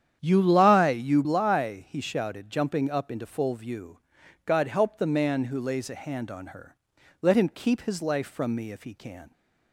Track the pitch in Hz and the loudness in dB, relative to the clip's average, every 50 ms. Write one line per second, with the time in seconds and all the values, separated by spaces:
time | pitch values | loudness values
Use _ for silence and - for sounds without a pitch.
0 | _ _ _ _ - 156 185 196 190 180 175 180 190 208 208 190 175 151 123 117 | _ _ _ _ 0 4 4 4 6 6 6 8 8 8 8 6 6 2 0 -2
1 | 120 139 143 147 139 147 156 180 214 214 196 156 127 110 101 95 - _ - 147 | 0 2 2 2 4 2 0 0 2 2 2 0 0 -4 -6 -12 -16 _ -10 -8
2 | - - - 143 113 107 101 101 101 107 - 151 147 139 - 151 135 139 143 143 | -8 -4 -4 -4 -4 -4 -8 -10 -14 -8 -4 -4 -4 -2 -2 -2 -2 -2 -2 -4
3 | 135 - 123 110 113 - - - 139 131 123 113 110 120 120 107 92 85 85 _ | -6 -6 -10 -10 -10 -10 -4 -2 -2 -2 -2 -6 -8 -8 -8 -8 -10 -14 -18 _
4 | _ _ _ _ _ - _ _ _ - 160 160 151 127 117 190 214 214 _ _ | _ _ _ _ _ -20 _ _ _ -2 0 0 0 -2 2 0 0 0 _ _
5 | 190 160 147 151 147 147 143 135 127 120 139 135 120 131 131 131 120 - 120 - | -2 0 0 0 0 0 0 -2 -4 -4 -6 -6 -4 -4 -4 -6 -6 -8 -14 -12
6 | - 156 139 123 117 104 101 92 95 92 - 92 - - _ _ _ _ _ _ | -10 -10 -8 -8 -8 -10 -10 -14 -14 -14 -16 -18 -20 -20 _ _ _ _ _ _
7 | _ _ _ _ - 175 190 233 196 156 _ - - 233 247 - - - 202 170 | _ _ _ _ 2 4 4 4 4 2 _ -2 0 0 0 0 -2 -6 -6 -4
8 | 165 156 147 143 131 - - - 139 117 117 117 110 107 104 98 - 120 101 _ | -4 -2 -2 -2 -4 -6 -6 -6 -4 -4 -4 -4 -6 -10 -14 -14 -14 -16 -18 _
9 | - 120 90 90 87 - _ _ _ _ _ _ _ _ | -16 -16 -16 -16 -18 -20 _ _ _ _ _ _ _ _